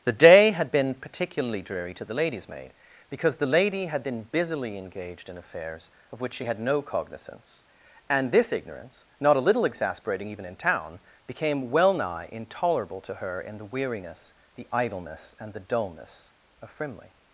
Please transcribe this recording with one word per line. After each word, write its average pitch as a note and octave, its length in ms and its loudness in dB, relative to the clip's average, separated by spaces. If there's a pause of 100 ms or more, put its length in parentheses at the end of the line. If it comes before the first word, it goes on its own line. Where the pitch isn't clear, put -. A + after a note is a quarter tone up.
The B2 80 2
day F3 380 12
had E3 220 -2
been C3+ 240 2
particularly B2+ 680 -6
dreary F2+ 320 -6
to G#2+ 120 -10
the G#2+ 100 -8
lady's C3+ 340 -4
maid, C2+ 240 -12 (380)
because C#3+ 260 0
the D3 80 0
lady F#3+ 400 2
had D3+ 160 -4
been A#2+ 220 -4
busily D3 520 -2
engaged F2+ 540 -10
in F2+ 80 -12
affairs E2 540 -10 (200)
of A#2 80 -14
which B2 140 -6
she C3 120 -8
had A2+ 140 -4
no C3+ 220 0
cognizance, - 840 -10 (460)
and C3+ 220 2
this A#3 200 4
ignorance, E2+ 540 -10 (140)
not C#3+ 180 6
a C3 40 2
little G#3+ 220 4
exasperating G#2 640 -2
even G2 200 -10
in F#2 100 -12
town, F2 440 -2 (280)
became C#3+ 420 -4
well F3+ 240 6
nigh F2 380 -4
intolerable A2+ 680 -2
to - 140 -8
her F#2 260 -6
in G#2+ 160 -10
the G#2+ 80 -12
weariness, A2 680 -6 (220)
the - 160 -14
idleness, F#2+ 680 -4
and A2 140 -12
the G#2+ 80 -10
dullness F#2 720 -6 (300)
of A2 100 -18
Frimley. C#3+ 400 -12 (220)